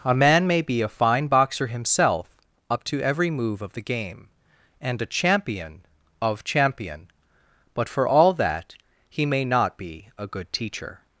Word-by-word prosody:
A 125 -1 +2
man 150 +7 +6
may 170 -2 +3
be 125 -7 -2
a 110 - -1
fine 120 +6 +1
boxer 135 0 +3
himself, 120 -1 +1 0.4
up 120 0 -2
to 145 - -3
every 170 +6 0
move 115 -9 -4
of 100 -3 -10
the 115 - -9
game, 110 -4 -7 0.5
and 125 -2 -5
a - - -2
champion 110 - -1 0.4
of 110 -2 -2
champion, 110 - -1 0.6
but - - -2
for - - -1
all 160 +7 +6
that 180 - -3 0.3
he 150 - -2
may 135 -2 0
not 125 -1 +1
be 90 -1 -13
a 105 - -8
good 95 -3 -11
teacher. 110 -4 -7
120 Hz, 165 wpm, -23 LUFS, 105-140 Hz, 0.6 s, man